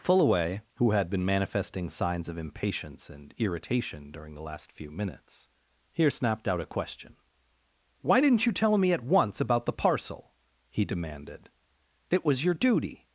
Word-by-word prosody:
Fullaway, 105 - +3 0.2
who 120 -2 +4
had 100 -4 +1
been 95 -2 -1
manifesting 95 -1 -1
signs 85 0 -2
of 85 - -7
impatience 80 -3 -5
and 75 0 -17
irritation 85 -6 -3
during 75 0 -13
the 75 - -13
last 75 -1 -10
few 75 - -12
minutes, 95 +5 -8 0.4
here 160 -3 +4
snapped 110 -6 0
out 90 -3 +1
a - - -7
question. - - -7 0.8
"Why 255 - +5
didn't 250 -6 +5
you 235 - +2
tell 215 +2 +3
me 185 -2 +4
at 165 - -1
once 110 -4 +3
about 120 -1 +1
the - - -1
parcel?" - - -1 0.3
he 105 - 0
demanded. 80 -6 -8 0.6
"It 185 -1 +3
was 145 0 +2
your 180 - +4
duty!" 245 +8 +1
100 Hz, 165 wpm, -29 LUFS, -, 0.8 s, Why